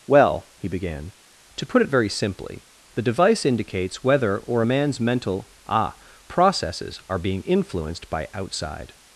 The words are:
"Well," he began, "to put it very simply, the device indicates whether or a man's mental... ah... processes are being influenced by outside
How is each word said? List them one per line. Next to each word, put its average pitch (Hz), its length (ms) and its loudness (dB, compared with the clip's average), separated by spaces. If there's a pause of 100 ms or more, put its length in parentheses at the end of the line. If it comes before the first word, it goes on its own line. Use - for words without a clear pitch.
"Well," 131 400 6 (100)
he - 100 -8
began, 85 440 -6 (440)
"to - 100 -6
put - 160 2
it - 80 0
very 123 200 2
simply, - 560 -6 (300)
the 120 80 -2
device 131 440 2
indicates 104 580 -2
whether 127 340 2
or 117 240 -2
a 113 40 2
man's 135 360 0
mental... 113 500 -2 (160)
ah... 107 320 -2 (300)
processes - 840 0
are 92 100 -2
being 95 240 -2
influenced 90 680 -2
by 78 240 -6
outside 78 600 -10 (240)